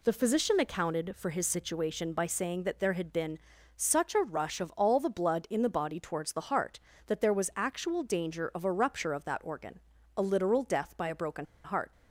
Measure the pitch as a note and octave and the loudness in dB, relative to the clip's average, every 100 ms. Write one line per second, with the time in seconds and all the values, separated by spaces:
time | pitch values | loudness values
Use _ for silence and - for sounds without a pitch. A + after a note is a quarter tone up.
0 | - - A#3+ D4+ - G4+ C4 - E3+ E3 | 0 2 2 2 4 2 2 0 0 0
1 | E3+ - F#3 D#3+ E3+ F3 - E3 D#3+ - | -4 -4 -4 -2 -2 -2 -4 -2 -2 -2
2 | E3 D#3+ E3+ - F3 F3 F#3 - G3 F3+ | -4 -2 -2 -2 -2 -2 -4 0 0 0
3 | E3+ E3 D#3+ D#3 - - - - - D#4 | -2 -2 -4 -8 -14 -20 -20 -6 2 2
4 | E4+ G#4+ C#4+ D#3 D#3 - F3 - G3+ C4 | 4 0 0 -2 -2 -4 -6 2 4 4
5 | C#4 G3+ F3 E3 - G#3+ A#3+ D#3+ D3+ D#3 | 2 0 2 2 -2 0 2 0 -2 -6
6 | - D#3 D#3 - - C#4 - - _ - | -6 -6 -4 -6 -2 -2 -2 -8 _ -20
7 | - G#3+ G#3+ G3+ F#3+ - A#3 - F4 F4 | -4 2 4 4 0 -2 -4 -2 -2 -2
8 | C4 F#3 E3 E3 E3 F3 F#3 F3+ C4 - | 0 0 -2 -4 -6 -2 -2 2 0 0
9 | E3 C#3+ D3+ C#3 - D3 - - _ - | -4 -4 -4 -6 -6 -10 -12 -16 _ -20
10 | - - G3 F#3+ F#3 A#3+ B3 D3+ D3 - | -8 -2 2 4 4 2 2 0 -2 -6
11 | E3 D#3+ D#3+ D3 D3 - - F#3 - _ | -6 -2 -4 -4 -10 -14 -4 -4 -4 _
12 | - | -20